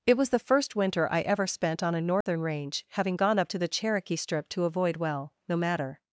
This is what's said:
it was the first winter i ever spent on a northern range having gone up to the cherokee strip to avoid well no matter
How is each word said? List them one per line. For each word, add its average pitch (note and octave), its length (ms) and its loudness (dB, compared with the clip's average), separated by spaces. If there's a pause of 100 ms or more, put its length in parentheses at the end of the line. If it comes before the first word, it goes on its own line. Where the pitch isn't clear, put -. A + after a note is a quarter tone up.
it A#3+ 100 6
was C4+ 140 2
the A#3+ 80 2
first - 360 2
winter F#3+ 360 2
i E3 100 2
ever G3+ 240 0
spent E3 380 -2
on E3+ 100 0
a E3 80 0
northern F3 400 0
range D3 480 -4
having F#3 260 -2
gone G3+ 220 2
up F3+ 120 0
to F#3 100 -6
the E3+ 100 0
cherokee G3+ 480 -2
strip D#3 340 -4
to F3+ 140 -2
avoid E3+ 320 0
well D3 380 -4 (120)
no E3+ 120 0
matter E3 420 -2 (180)